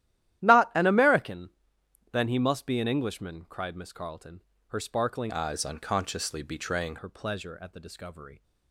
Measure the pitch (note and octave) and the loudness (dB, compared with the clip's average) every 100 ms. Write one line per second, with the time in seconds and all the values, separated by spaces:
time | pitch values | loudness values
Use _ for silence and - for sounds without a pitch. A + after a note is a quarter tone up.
0 | _ _ _ _ G3 A#3 G#3 E3 F3+ G#3 | _ _ _ _ 8 8 8 4 6 6
1 | C#4+ G#3 - F2+ F2+ _ _ _ _ _ | 6 4 0 -12 -12 _ _ _ _ _
2 | _ B2 A#2+ B2+ B2+ C#3+ - B2 A#2 C#3 | _ 0 2 2 2 0 0 0 0 0
3 | A#2 - F#2+ E2 F2+ - F#2 F2 E2+ - | -2 -6 -10 -10 -14 -8 -8 -8 -14 -10
4 | E2+ D#2+ - F2 _ _ _ G#2+ - A#2 | -10 -10 -16 -20 _ _ _ -8 -2 0
5 | A#2+ - A#2 E2 D#2 D2 C2+ D#2+ - G2+ | 0 0 -4 -2 -2 -2 -6 -8 -2 0
6 | F#2 E2 - D#2 D2+ D#2+ - F2 E2 D#2+ | 0 -6 -6 -8 -8 -10 -4 -2 -4 -8
7 | F#2 - G#2+ G2+ F2 D#2+ F2+ F2 D#2+ - | -14 -8 -6 -6 -8 -14 -14 -14 -16 -14
8 | F2 D#2 C#2+ D2 _ _ _ | -14 -14 -18 -20 _ _ _